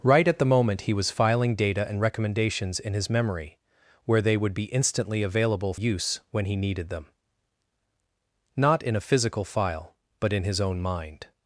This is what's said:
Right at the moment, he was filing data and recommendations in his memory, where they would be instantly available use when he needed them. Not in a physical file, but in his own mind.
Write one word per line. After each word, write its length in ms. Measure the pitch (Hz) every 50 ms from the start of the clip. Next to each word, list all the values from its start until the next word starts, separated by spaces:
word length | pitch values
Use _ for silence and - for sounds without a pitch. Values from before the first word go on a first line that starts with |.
| -
Right 240 | 123 135 156 175
at 120 | 180 165 -
the 60 | 143
moment, 360 | 131 131 127 123 110 101 95
he 120 | - - 107
was 180 | 101 98 -
filing 440 | - - 117 110 117 120 123 120 113
data 320 | 101 107 101 98 98 104
and 140 | - 104 101
recommendations 800 | 107 110 - - 110 104 101 113 110 110 - - 101 92 90 -
in 140 | - 107 98
his 160 | 104 95 -
memory, 500 | 113 117 120 110 92 85 78 76 _ _ _ _ _ _ _ _ _ _ _
where 160 | - 113 113
they 140 | 101 110 107
would 180 | 104 107 104 92
be 120 | 104 107
instantly 560 | 101 - 131 131 - - - 107 98 110 107
available 540 | 104 95 92 110 113 113 107 92 98 98 90
use 460 | - 107 120 104 90 - - - - _ _
when 140 | - 107 101
he 120 | 98 104
needed 320 | 98 95 98 95 92 85 85
them. 180 | 95 80 78 _ _ _ _ _ _ _ _ _ _ _ _ _ _ _ _ _ _ _ _ _ _ _ _ _ _ _ _ _ _
Not 260 | 127 135 147 160 160
in 140 | - 123 110
a 40 | 104
physical 440 | - - 143 131 117 113 - 110 95
file, 500 | - - 110 101 90 80 80 87 - _ _ _ _ _ _
but 140 | - 104
in 100 | 104 101
his 160 | 87 104 98 95
own 220 | 101 95 92 90
mind. 460 | 90 92 92 85 80 78 76 _ - - _ _ _